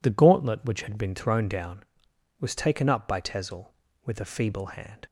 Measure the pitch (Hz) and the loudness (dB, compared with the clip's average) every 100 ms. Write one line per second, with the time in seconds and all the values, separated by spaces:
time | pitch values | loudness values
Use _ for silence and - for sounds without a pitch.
0 | 131 104 156 185 131 107 123 104 - 104 | 0 8 8 8 2 -4 -4 -4 -6 -6
1 | 98 95 - 113 104 95 85 95 - _ | -6 -2 0 0 0 -4 -8 -12 -18 _
2 | _ _ _ _ 127 - 156 147 139 123 | _ _ _ _ -8 -2 -2 2 2 0
3 | - 95 - 101 92 90 - _ _ _ | -2 -4 -4 -6 -8 -12 -16 _ _ _
4 | - 107 104 - 110 98 95 - - - | -8 -8 -8 -2 -2 -2 -8 -10 -16 -18
5 | - | -20